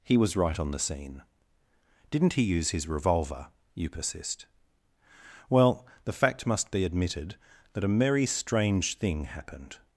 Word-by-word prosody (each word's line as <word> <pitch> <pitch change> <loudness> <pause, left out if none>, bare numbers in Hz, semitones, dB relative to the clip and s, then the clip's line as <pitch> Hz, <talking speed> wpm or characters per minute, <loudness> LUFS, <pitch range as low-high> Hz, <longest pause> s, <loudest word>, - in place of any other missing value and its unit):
He 125 - +4
was 110 -2 +3
right 85 -3 +1
on 75 -3 -3
the 70 - -6
scene. 70 -1 -5 0.9
"Didn't 170 +4 +3
he 135 - +2
use 85 -8 +1
his 80 -2 -4
revolver?" 80 0 -1 0.2
you - - -5
persist. - - -5 1.0
Well, 125 -1 +5 0.2
the - - -4
fact 135 -2 +1
must 110 -1 0
be 100 -2 0
admitted 90 0 -3 0.4
that 105 - -5
a - - +1
merry 130 +6 +3
strange 105 -7 +1
thing 80 -9 -2
happened. 70 +1 -14
95 Hz, 150 wpm, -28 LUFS, 80-120 Hz, 1.0 s, Well